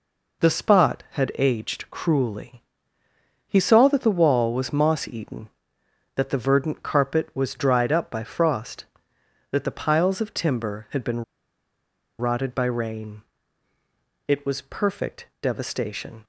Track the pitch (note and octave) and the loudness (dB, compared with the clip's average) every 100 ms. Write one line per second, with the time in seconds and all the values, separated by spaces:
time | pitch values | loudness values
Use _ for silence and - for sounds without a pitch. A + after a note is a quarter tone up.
0 | _ _ _ _ E3 - - G3 C#3 - | _ _ _ _ 2 2 4 6 4 0
1 | - - C3 - C3+ A2+ - - - - | -8 -2 -2 0 0 0 -6 -10 -12 -6
2 | - D3 A#2+ G2+ A#2+ - _ _ _ _ | 0 0 0 -4 -12 -20 _ _ _ _
3 | _ _ _ _ _ F#3+ - A3+ C4+ C#4 | _ _ _ _ _ 0 6 6 6 4
4 | A3+ F3+ D#3+ B2+ A#2 B2 C3 D3 D#3 D#3+ | 0 4 4 4 2 -2 -2 2 2 0
5 | - A2+ G#2 A#2+ A2+ _ _ _ _ _ | -4 -10 -10 -12 -14 _ _ _ _ _
6 | _ - C3+ C3+ A#2+ C#3 D3 - - C#3+ | _ -4 -2 -2 2 2 0 -8 0 0
7 | C3+ D#3+ - - C3 - C3+ B2 A#2+ D#3+ | 2 -2 -2 -4 -4 -2 0 2 2 -2
8 | - A2+ A2 - E3 A#2 A#2 - - _ | -2 -8 -8 0 0 0 -8 -16 -20 _
9 | _ _ _ _ _ C#3 C3+ - - D#3 | _ _ _ _ _ -4 -4 -4 0 2
10 | F3+ F#3+ G#3+ - E3 B2 G#2+ G#2 - C#3+ | 2 -2 -6 -2 -2 0 -4 -6 -6 -6
11 | A#2+ A#2 A#2 _ _ _ _ _ _ _ | -4 -4 -6 _ _ _ _ _ _ _
12 | _ - A#2+ A#2+ C3+ B2+ B2 A#2+ A2+ A2 | _ -4 -2 -2 -2 -2 -2 -2 -4 -6
13 | G#2+ G#2+ _ _ _ _ _ _ _ _ | -10 -14 _ _ _ _ _ _ _ _
14 | _ _ - C#3+ - C3+ _ - G3+ - | _ _ -2 -2 0 -6 _ -2 -2 -2
15 | A2+ - - _ C3 A2+ B2+ - A2 G2 | -6 -6 -20 _ -4 -4 -4 -4 -6 -6
16 | C#3 A2+ | -12 -14